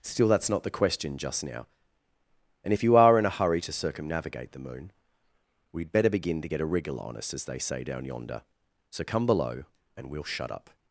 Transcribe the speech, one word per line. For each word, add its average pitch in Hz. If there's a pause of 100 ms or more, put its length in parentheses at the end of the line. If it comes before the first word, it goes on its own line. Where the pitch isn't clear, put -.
"Still, -
that's 107
not 107
the -
question 78
just 67
now, 60 (960)
and 101
if 104
you 117
are 117
in 107
a 98
hurry 87
to -
circumnavigate 76
the 67
moon 65 (800)
we'd 82
better 110
begin 85
to 80
get 78
a 78
wriggle 78
on 53
us -
as 67
they 64
say 64
down 65
yonder; 60 (460)
so -
come 117
below 67 (340)
and 65
we'll 73
shut -
up. 50 (220)